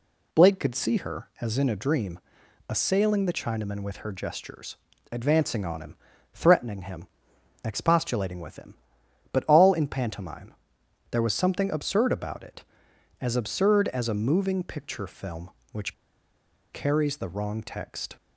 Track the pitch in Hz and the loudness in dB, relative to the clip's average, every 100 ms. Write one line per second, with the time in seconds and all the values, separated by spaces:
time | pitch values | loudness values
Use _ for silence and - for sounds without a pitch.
0 | _ _ _ - 190 190 127 - - 233 | _ _ _ 6 8 6 -4 -2 -2 -2
1 | 92 78 - - 117 113 139 101 135 151 | -2 -8 -10 -6 -4 0 0 0 0 0
2 | 98 85 _ _ _ _ - - - 190 | -2 -8 _ _ _ _ -6 -4 0 2
3 | 214 208 190 - - 113 104 101 101 - | 2 2 0 -2 -4 -2 -2 -4 -6 -6
4 | 107 95 92 - - - - - _ _ | -8 -6 -6 -8 -12 -14 -14 -16 _ _
5 | _ 120 123 160 147 110 90 80 78 - | _ -4 2 2 2 -2 -4 -6 -8 -16
6 | _ _ _ - 160 175 123 101 92 82 | _ _ _ 2 6 6 2 -8 -8 -10
7 | 90 _ _ _ _ _ 113 - - 170 | -12 _ _ _ _ _ -8 -2 2 2
8 | - 110 95 90 80 - - - _ _ | 0 -4 -4 -6 -10 -12 -18 -20 _ _
9 | _ _ _ 135 - 151 190 165 143 135 | _ _ _ -2 6 8 8 6 0 0
10 | 117 - 90 92 98 - _ _ _ _ | -2 -4 -8 -10 -16 -20 _ _ _ _
11 | _ 120 117 - 185 180 196 160 - 202 | _ 0 0 2 0 2 -2 -2 0 0
12 | 247 92 80 - - - - _ _ _ | 2 0 -4 -8 -12 -18 -20 _ _ _
13 | _ _ 127 120 107 - 196 208 196 123 | _ _ -2 0 -2 2 4 4 4 0
14 | 117 104 113 170 190 190 185 143 - - | -2 0 2 2 2 -2 -4 -8 -8 -8
15 | 95 - 95 82 87 _ _ 107 - - | -8 -6 -8 -8 -10 _ _ -6 -6 -10
16 | _ _ _ _ _ _ _ - 143 151 | _ _ _ _ _ _ _ -4 0 2
17 | 147 - 90 95 104 110 - 104 - - | 0 -2 -4 -2 -2 -4 -6 -8 -8 -10
18 | - - _ | -12 -14 _